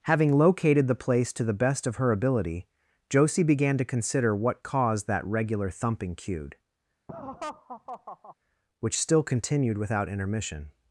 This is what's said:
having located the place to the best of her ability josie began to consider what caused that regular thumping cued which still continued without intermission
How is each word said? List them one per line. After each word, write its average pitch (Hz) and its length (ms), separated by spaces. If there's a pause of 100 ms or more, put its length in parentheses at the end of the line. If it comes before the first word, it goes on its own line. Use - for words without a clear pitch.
having 151 320
located 147 500
the 123 80
place 123 380
to - 100
the 110 100
best 127 320
of 120 120
her 127 140
ability 98 560 (420)
josie 151 340
began 139 340
to - 80
consider 120 480
what 107 300
caused 113 440
that 90 180
regular 107 440
thumping 107 460
cued 78 400 (2250)
which 113 180
still 160 240
continued 127 540
without 104 320
intermission 98 600 (200)